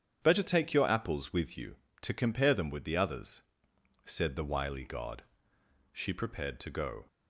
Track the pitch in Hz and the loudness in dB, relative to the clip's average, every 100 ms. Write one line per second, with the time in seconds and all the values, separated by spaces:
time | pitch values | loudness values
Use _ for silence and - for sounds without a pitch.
0 | _ _ 160 180 190 175 151 143 131 110 | _ _ 4 6 4 2 4 4 6 2
1 | 95 76 - 90 76 - - - _ _ | 0 -4 0 0 0 -6 -12 -14 _ _
2 | - - 117 113 139 107 78 73 76 82 | -6 0 0 4 2 4 0 -4 -2 0
3 | 95 65 52 - _ _ _ _ _ _ | 0 -2 -8 -12 _ _ _ _ _ _
4 | - - 82 69 73 71 69 67 65 62 | -4 0 0 0 -2 -2 -2 -4 -6 -6
5 | 58 55 - _ _ _ _ _ _ - | -6 -10 -16 _ _ _ _ _ _ -8
6 | - 90 117 - 71 65 - 76 69 53 | -6 -4 -4 -4 -6 -4 -8 -4 -4 -6
7 | - _ | -14 _